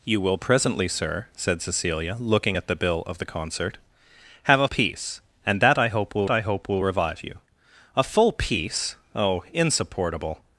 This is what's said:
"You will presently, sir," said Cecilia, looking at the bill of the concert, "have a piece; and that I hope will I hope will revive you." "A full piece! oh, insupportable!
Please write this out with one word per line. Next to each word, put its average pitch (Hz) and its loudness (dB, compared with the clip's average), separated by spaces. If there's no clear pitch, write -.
"You 110 0
will 95 0
presently, 113 2
sir," 85 -4
said 85 -2
Cecilia, 85 -4
looking 107 2
at 87 -4
the 90 0
bill 85 0
of 87 -10
the 87 -6
concert, 82 -6
"have 139 6
a 139 4
piece; - -2
and 101 0
that 131 6
I 120 2
hope 104 -2
will 101 0
I 113 2
hope 101 -4
will 95 2
revive 87 0
you." - -12
"A 131 4
full 220 4
piece! - -4
oh, 95 0
insupportable! 85 -2